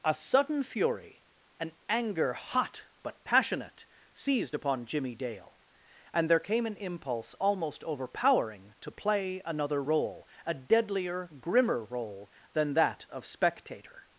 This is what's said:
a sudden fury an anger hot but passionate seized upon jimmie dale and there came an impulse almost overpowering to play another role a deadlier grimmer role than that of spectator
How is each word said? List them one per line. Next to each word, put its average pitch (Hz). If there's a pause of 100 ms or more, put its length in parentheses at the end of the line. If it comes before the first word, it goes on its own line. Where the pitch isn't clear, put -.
a 156
sudden 285
fury 117 (380)
an 165 (140)
anger 202
hot - (160)
but -
passionate 190 (280)
seized 233
upon 131
jimmie 131
dale 107 (540)
and 165
there 165
came 226
an 208
impulse 165
almost 185
overpowering 127
to 147
play 190
another 147
role 131 (160)
a 170
deadlier 180 (100)
grimmer 180
role 107 (260)
than 151
that 143
of 131
spectator - (100)